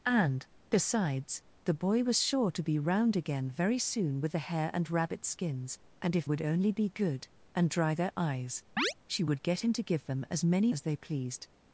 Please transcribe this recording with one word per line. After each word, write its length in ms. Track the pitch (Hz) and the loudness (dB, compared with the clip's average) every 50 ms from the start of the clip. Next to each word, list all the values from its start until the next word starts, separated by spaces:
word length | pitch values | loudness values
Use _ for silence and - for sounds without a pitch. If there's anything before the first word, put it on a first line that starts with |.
| _ | _
And, 420 | 247 247 226 180 143 131 131 - - - - - - | 4 4 4 4 4 2 -2 -6 -10 -20 -20 -4 0
besides, 720 | - 196 - - - 226 190 151 135 135 143 - - - - - - - - | 0 2 2 2 0 2 2 2 0 -2 -4 -6 -12 -12 -12 -20 -20 -6 -2
the 100 | - 160 | -2 -2
boy 280 | 147 - 190 214 240 247 | 0 0 0 2 2 2
was 160 | 247 233 - | 2 0 0
sure 300 | - - 285 269 240 185 | 0 0 2 2 2 0
to 120 | - - 156 | 0 -2 0
be 160 | - 151 151 | 0 0 0
round 360 | 147 165 185 - 233 233 208 | 2 2 2 4 4 2 2
again 340 | 185 156 - 143 135 131 131 | 2 0 -2 -2 -2 -2 -4
very 280 | 131 - 175 202 247 | -2 0 0 0 0
soon 420 | 247 - - - 240 185 147 139 139 | 0 -2 -2 -2 0 0 0 0 0
with 120 | 143 160 | -2 -2
the 80 | - 165 | -2 -4
hare 320 | 143 - 170 160 156 - - | -4 -2 -2 -2 -2 0 0
and 160 | - 170 151 | -2 -2 0
rabbit 340 | 165 165 165 170 - - - | 0 0 0 0 -4 -8 -6
skins; 540 | - - - 185 160 135 127 127 127 - - - - - - | -8 -6 -4 -4 -4 -4 -4 -6 -8 -10 -14 -16 -20 -14 -4
and 140 | - 185 165 | -2 0 0
if 120 | 175 151 | 0 0
would 180 | 143 151 143 | 0 -2 0
only 300 | 156 151 160 175 190 214 | 0 0 0 2 2 2
be 180 | 196 - 214 196 | 2 0 -2 -2
good, 380 | - - 208 170 135 131 - - - - - - _ | 0 -2 -2 0 0 -4 -8 -14 -20 -20 -20 -6 _
and 160 | 180 175 156 | 2 2 2
dry 240 | - 175 165 156 156 | 2 2 2 2 2
their 180 | 156 170 196 - | 0 -2 -2 -2
eyes, 460 | - 175 156 135 127 127 123 - - - - - 214 302 415 - - _ | -2 -2 -2 -2 -2 -4 -6 -8 -10 -12 -8 -4 -2 -2 -2 -4 -8 _
she 160 | - - - 175 | -8 -2 0 2
would 180 | 147 147 139 | 0 0 0
get 220 | - 170 175 - - | 0 -2 -2 0 0
him 80 | 233 220 | 0 0
to 100 | - 208 | 0 0
give 220 | - 180 147 - | 0 -2 -2 0
them 180 | - 131 135 135 - | -2 -4 -4 -4 -4
as 140 | - 156 175 | -4 0 2
many 300 | 170 175 185 214 240 | 4 4 4 4 2
as 100 | 240 143 | 0 0
they 140 | - 160 151 | -2 -4 -4
pleased. 520 | - - - 160 135 127 123 - - - - _ _ _ _ | -4 -4 -6 -4 -4 -4 -6 -8 -10 -14 -20 _ _ _ _